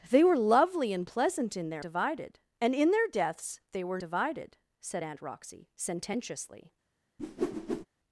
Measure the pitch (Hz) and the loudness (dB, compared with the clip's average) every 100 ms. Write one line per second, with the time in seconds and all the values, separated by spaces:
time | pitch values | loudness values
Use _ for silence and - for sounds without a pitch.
0 | - 254 359 302 214 233 349 359 240 185 | 6 6 8 6 6 6 6 0 -2 -2
1 | 180 226 311 339 226 190 165 156 165 175 | -4 0 0 0 -4 -4 -6 -8 -6 -2
2 | 233 311 - _ _ _ 233 262 311 427 | -2 -4 -10 _ _ _ 0 4 4 4
3 | 453 214 160 165 - - _ 190 180 185 | 2 0 0 -2 -12 -14 _ -8 -4 -6
4 | 175 175 262 254 - _ _ _ - 180 | -4 -2 -2 -4 -12 _ _ _ -8 -6
5 | 160 147 147 113 - - - - - 175 | -6 -8 -12 -12 -16 -20 -20 -10 -6 -6
6 | - 233 - 151 - - - _ _ _ | -4 -6 -6 -12 -12 -16 -20 _ _ _
7 | _ _ - - - - - - - _ | _ _ -14 -4 -4 -4 -8 -8 -8 _
8 | _ | _